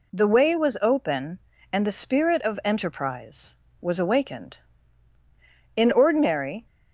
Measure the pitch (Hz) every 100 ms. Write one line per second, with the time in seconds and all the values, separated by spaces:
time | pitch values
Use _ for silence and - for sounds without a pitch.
0 | _ 190 208 226 302 339 302 - 214 269
1 | - 139 143 185 _ _ _ 196 208 -
2 | - 269 320 339 220 202 208 214 175 -
3 | 135 127 113 - - - _ _ 175 175
4 | 175 254 269 123 - - _ _ _ _
5 | _ _ _ _ _ _ _ - 233 226
6 | 302 311 240 151 139 202 _ _ _